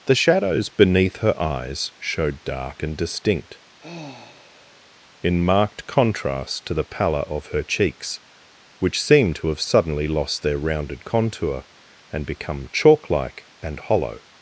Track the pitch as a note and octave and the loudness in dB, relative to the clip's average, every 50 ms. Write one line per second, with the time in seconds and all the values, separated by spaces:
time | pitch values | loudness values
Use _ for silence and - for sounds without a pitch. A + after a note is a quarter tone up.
0 | _ - C3+ - - E3 E3+ F#3+ G3+ F#3+ E3 C3 G#2 - - - G2+ F#2 F2+ F#2 | _ 2 2 4 4 4 4 4 2 0 0 0 -2 -4 4 4 6 6 8 4
1 | F#2+ F#2 - - - A2 - - E2+ D#2 C#2+ B1+ B1+ B1+ C#2 - - - - _ | 4 4 0 0 0 0 2 2 -2 -2 -2 -4 -6 -8 -8 -8 -10 -10 -12 _
2 | - - - - D#2+ D2+ C#2+ C2 - C2+ C2+ C2 C2 C2+ C#2 - D#2 D#2 D#2 C#2+ | -10 -6 -4 -2 -2 -2 -2 -4 -8 -8 -8 -6 -8 -10 -8 -8 -6 -6 -4 -4
3 | - - - - - G#2+ G2 D2 - - - - _ _ _ _ - D#3 F3 E3 | -4 -4 -6 -2 0 0 0 0 -4 -10 -20 -20 _ _ _ _ -18 -16 -14 -14
4 | D#3 C#3 B2+ A#2+ A2+ - - - - - - - - - - - - - - - | -14 -14 -16 -18 -20 -20 -20 -20 -20 -20 -20 -20 -20 -20 -20 -20 -20 -20 -20 -20
5 | - - - _ - F2+ F2 F2 F2 F2+ F#2 G2+ G#2 G2+ - - - - - C#3+ | -20 -20 -18 _ -2 0 2 2 2 4 4 4 2 0 -2 -12 -16 -2 2 2
6 | B2 A2+ G2 - - C#2+ C2+ C2+ C2 - - - - - E2 D#2+ D2+ - - - | 2 2 0 -2 -4 -4 -4 -4 -6 -8 -10 -10 -8 -4 -4 -4 -4 -4 -2 -2
7 | G#2 F2 D#2 C#2+ - - D#2 D2+ - - - D2+ C#2+ - - - G#2 E2 - - | 0 0 0 -2 -2 -4 -6 -8 -6 -4 -4 -4 -2 -4 0 0 0 -2 -2 -6
8 | - - - - - - - - - - - - - - - - F#2+ F2+ - - | -12 -12 -12 -12 -16 -20 -20 -20 -20 -20 -20 -20 -20 -20 -6 -2 -2 -2 -2 -2
9 | - - D3 D3+ B2 F2 D2+ - - D#2+ D#2 - - - - A2 F2 E2 D2+ D2 | 4 6 6 6 6 2 0 -2 -2 -4 -2 -2 -2 2 2 2 2 2 -2 -2
10 | D2+ D2+ D#2 D2+ D2 - - - - D2+ D2 C#2+ D2 D#2+ D#2+ D#2 D2 C2+ C#2 B1 | -2 0 0 -2 -2 -2 -6 -4 -2 -2 -2 0 -2 -2 -2 -2 -4 -6 -10 -14
11 | - - - A2+ A2+ A2 - - F2 D2+ C2+ C2 - _ - - - - - - | -8 -2 0 0 0 0 -2 -4 -4 -4 -4 -6 -8 _ -20 -20 -20 -20 -20 -20
12 | - - - D#2+ C#2+ C2 C#2+ - - - D2+ C#2 C2+ B1 - - - D3+ D#3 D3+ | -14 -8 -8 -6 -6 -6 -8 -8 -8 -8 -8 -8 -8 -8 -8 6 6 6 6 6
13 | - - E2 C#2+ C2 A#1+ - - - - - _ - D#2+ D2 C2+ - - A2 F#2 | 2 -2 -2 -2 -2 -4 -10 -16 -20 -20 -18 _ -10 -10 -10 -10 -2 0 0 0
14 | C#2+ A#1 A1 A1 - - - - | 0 -4 -8 -14 -18 -20 -20 -20